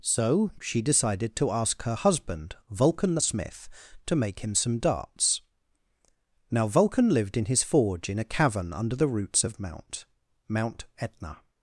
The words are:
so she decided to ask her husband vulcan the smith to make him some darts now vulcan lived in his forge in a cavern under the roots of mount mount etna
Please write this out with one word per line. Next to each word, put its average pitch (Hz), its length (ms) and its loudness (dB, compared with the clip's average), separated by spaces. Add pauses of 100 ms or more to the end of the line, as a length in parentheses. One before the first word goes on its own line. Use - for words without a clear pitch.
so 147 480 2 (100)
she - 220 -2
decided 110 540 0
to 131 160 0
ask 113 320 -2
her 113 120 -2
husband 92 600 0 (160)
vulcan 165 440 2
the 151 60 0
smith - 480 -4 (380)
to 175 80 0
make 110 240 0
him 107 160 -6
some 117 240 0
darts - 600 -2 (1080)
now 113 160 2
vulcan 208 420 4
lived 110 280 2
in 110 80 0
his 127 200 0
forge 104 440 2
in 98 100 -4
a 110 60 -4
cavern 101 480 0
under 113 220 -4
the 143 140 2
roots 107 360 -2
of 110 140 -6
mount 82 460 -12 (420)
mount 110 380 -4 (140)
etna - 400 -10 (240)